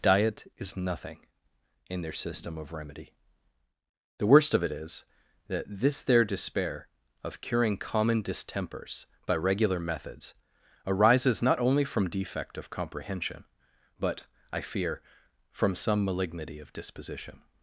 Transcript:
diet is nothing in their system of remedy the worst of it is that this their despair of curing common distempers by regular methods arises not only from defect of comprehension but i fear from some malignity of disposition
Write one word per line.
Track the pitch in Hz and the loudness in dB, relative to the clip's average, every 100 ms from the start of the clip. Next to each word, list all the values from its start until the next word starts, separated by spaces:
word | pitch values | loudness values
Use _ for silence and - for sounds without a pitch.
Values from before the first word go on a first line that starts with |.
diet | 101 98 107 107 - _ | 6 4 4 -2 -16 _
is | 101 | -6
nothing | 95 92 87 82 80 _ _ _ _ _ _ _ | -4 -4 -4 -8 -14 _ _ _ _ _ _ _
in | 92 | -6
their | 82 | -4
system | - 87 80 87 80 | -4 -4 -6 -6 -10
of | 73 | -8
remedy | 80 73 73 80 _ _ _ _ _ _ _ _ _ _ _ | -10 -10 -12 -16 _ _ _ _ _ _ _ _ _ _ _
the | |
worst | 104 147 151 | 8 8 8
of | 101 | 0
it | 82 | 0
is | 73 80 - - _ _ _ _ | -4 -6 -8 -10 _ _ _ _
that | 92 - | -6 -6
this | 98 135 139 | -2 0 0
their | - 120 | 4 4
despair | 107 98 - - 87 73 - _ _ _ | 4 0 0 0 -2 -6 -12 _ _ _
of | 85 - | -10 -8
curing | - 120 117 98 | -2 0 2 0
common | - 110 113 113 | -2 0 2 2
distempers | 101 92 - 101 - - - - - _ | 0 -4 -4 -4 -6 -8 -10 -10 -10 _
by | - | -2
regular | 85 90 101 104 90 | 0 2 2 2 0
methods | 85 78 - 60 - - _ _ _ _ - | -2 -6 -8 -10 -12 -14 _ _ _ _ -4
arises | 95 107 127 131 113 | 6 6 6 4 2
not | 123 165 | 2 2
only | 123 139 | 2 2
from | 139 113 92 | 0 0 0
defect | 98 92 78 73 - | -2 -4 -6 -8 -10
of | - | -10
comprehension | - 85 - - 95 - - - _ _ _ _ _ | -6 -6 -6 -6 -6 -6 -10 -18 _ _ _ _ _
but | 92 82 - _ _ | -2 -2 -12 _ _
i | 85 | -8
fear | - 101 87 78 _ - _ _ _ | -4 -2 -2 -4 _ -20 _ _ _
from | - 104 | 0 2
some | 92 - 104 | 2 2 2
malignity | 98 92 90 85 76 76 | 2 0 -2 -4 -8 -10
of | 73 | -12
disposition | - - - - 73 - 69 _ _ | -10 -10 -10 -10 -10 -10 -16 _ _